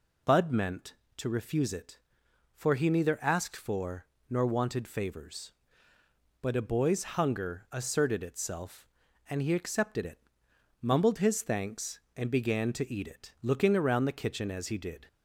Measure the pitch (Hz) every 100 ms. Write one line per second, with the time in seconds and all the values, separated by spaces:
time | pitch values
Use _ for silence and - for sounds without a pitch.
0 | _ _ - 147 170 120 95 92 - -
1 | _ - 123 113 - 156 123 90 - -
2 | _ _ _ _ _ _ 151 131 165 165
3 | 156 151 139 175 - - - 98 92 90
4 | - _ _ 123 123 117 123 123 110 -
5 | 98 82 73 - - _ _ _ _ _
6 | _ _ _ _ 131 123 107 117 143 190
7 | - - 156 113 92 87 _ 127 127 -
8 | 147 104 87 - - 85 92 - - _
9 | _ _ - 143 139 170 - - 214 -
10 | 85 - _ _ _ _ _ _ 120 139
11 | 214 208 208 214 - 104 98 110 - -
12 | _ - 123 127 117 110 117 117 135 107
13 | 92 - - _ 117 139 196 196 143 123
14 | 135 - 117 - 101 92 87 107 87 73
15 | - _